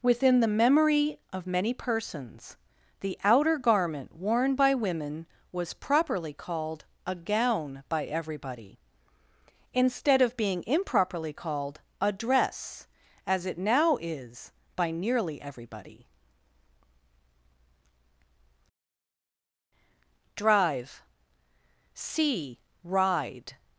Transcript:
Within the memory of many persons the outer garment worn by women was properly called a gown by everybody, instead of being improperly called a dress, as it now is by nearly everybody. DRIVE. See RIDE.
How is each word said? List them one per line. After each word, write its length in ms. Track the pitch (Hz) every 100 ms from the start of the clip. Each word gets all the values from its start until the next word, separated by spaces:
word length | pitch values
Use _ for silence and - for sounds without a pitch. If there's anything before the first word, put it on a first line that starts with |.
Within 360 | 247 240 262 254
the 80 | 226
memory 720 | 208 240 285 311 294 294 302 _
of 140 | 190
many 300 | 180 180 214
persons 800 | 247 - 226 - 156 120 113 - - _ _ _ _
the 180 | 196 -
outer 360 | 202 247 302 311
garment 560 | 247 208 175 151 -
worn 400 | - 190 233 269
by 180 | 269 269
women 540 | 269 208 165 147 151 165 _ _
was 240 | 180 175
properly 580 | - - 285 330 202 160
called 520 | 147 - 165 156 160 - _
a 80 | -
gown 720 | 180 170 214 247 202 147 135 -
by 180 | 160
everybody, 720 | 143 160 156 151 139 120 101 - _ _ _ _ _ _ _ _ _
instead 460 | 247 254 - 294 269
of 180 | 240 -
being 280 | 208 180 -
improperly 680 | 311 392 233 185 170 160
called 480 | - 165 147 143 147 _ _
a 140 | 208
dress, 760 | 196 226 262 185 - - - - _ _ _ -
as 180 | 185
it 140 | 175 170
now 400 | 196 254 330 294
is 520 | 170 147 120 120 - _ _
by 160 | - 170
nearly 520 | 165 202 247 175 147
everybody. 640 | 143 135 117 107 92 101 - _ _ _ _ _ _ _ _ _ _ _ _ _ _ _ _ _ _ _ _ _ _ _ _ _ _ _ _ _ _ _ _ _ _ _ _ _ _ _ _ _ _ -
DRIVE. 680 | 214 208 175 135 123 - _ _ _ _ _ _ _ _ _
See 640 | - - - 302 220 143 120 _ _
RIDE. 720 | 170 190 190 170 120 - - - _